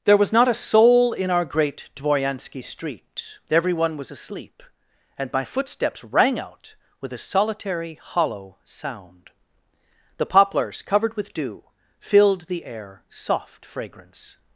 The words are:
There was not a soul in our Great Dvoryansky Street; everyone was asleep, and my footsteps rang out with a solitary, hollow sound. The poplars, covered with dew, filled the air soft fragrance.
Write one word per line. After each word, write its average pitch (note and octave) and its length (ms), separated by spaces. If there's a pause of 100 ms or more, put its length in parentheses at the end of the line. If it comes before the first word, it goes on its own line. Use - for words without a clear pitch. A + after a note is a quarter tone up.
There G3+ 120
was G3+ 160
not A#3+ 140
a A#3+ 80
soul A#3+ 580
in F#3 160
our F3 160
Great D3+ 500
Dvoryansky C#3 680
Street; - 760 (140)
everyone D#3+ 460
was C#3 120
asleep, C#3 540 (520)
and C#3 160
my C3 140
footsteps - 580
rang F3 360
out F2+ 340 (280)
with B2+ 120
a A#2 60
solitary, F#3+ 800
hollow G#2 640
sound. F#2 640 (880)
The D3 80
poplars, D#3 560
covered G#3 340
with - 180
dew, A#2+ 320 (340)
filled G3 480
the F3 180
air G#2 440
soft - 540
fragrance. G2 720 (180)